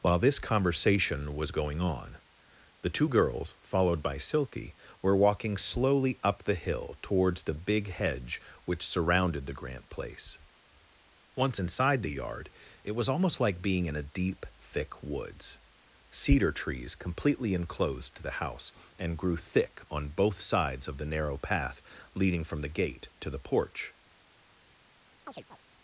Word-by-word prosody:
While 85 +1 +4
this 135 +9 +6
conversation 90 -6 +3
was 75 0 -3
going 75 +2 -3
on, 80 -8 -4 0.6
the - - -2
two - - +2
girls, - - +1
followed 90 -4 +1
by 70 -1 -3
Silky, 145 - -2 0.3
were 95 +1 +4
walking 105 +1 +3
slowly 130 +6 +4
up 100 0 0
the 100 - +1
hill 80 - -5
towards 95 -2 +2
the 80 +1 -5
big 105 +1 0
hedge 60 -8 -3 0.2
which 90 -1 0
surrounded 85 -5 +3
the 70 - -7
Grant 65 -2 -12
place. - - -8 1.0
Once 130 -5 +2
inside 125 +9 +5
the - - -4
yard, 70 - -8 0.3
it 105 - -5
was 120 +3 0
almost 170 +6 +2
like 90 -3 +1
being 90 -3 0
in 75 -2 -5
a 75 - -3
deep, 90 +6 -5
thick - - -7
woods. 75 -1 -7 0.5
Cedar - - +6
trees - - -2
completely 110 +4 -1
enclosed 90 +1 -3
the - - -6
house - - -5 0.3
and 85 -1 -4
grew 90 -2 -1
thick - - -1
on 75 -1 -5
both 100 +5 +1
sides 65 +2 +3
of 70 - -9
the 75 - -6
narrow 75 -2 -3
path - - -3 0.3
leading 90 -4 +1
from 80 -2 -7
the 70 - -5
gate 75 - -4
to - - -5
the - - -8
porch. - - -3
90 Hz, 150 wpm, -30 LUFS, 75-100 Hz, 1.0 s, this